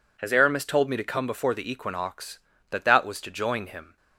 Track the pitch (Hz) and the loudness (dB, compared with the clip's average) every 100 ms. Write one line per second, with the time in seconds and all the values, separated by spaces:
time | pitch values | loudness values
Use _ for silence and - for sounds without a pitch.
0 | _ _ 107 123 143 143 - 147 139 120 | _ _ 0 4 4 2 0 0 2 -2
1 | 107 135 127 113 131 110 101 127 104 90 | -4 -4 -4 -2 -2 -2 -6 -6 -6 -4
2 | 90 - - - _ _ _ 98 120 123 | -6 -8 -16 -16 _ _ _ -2 6 6
3 | 101 101 - 92 110 120 92 85 80 _ | 4 -10 -12 -4 -2 -2 -6 -14 -16 _
4 | _ | _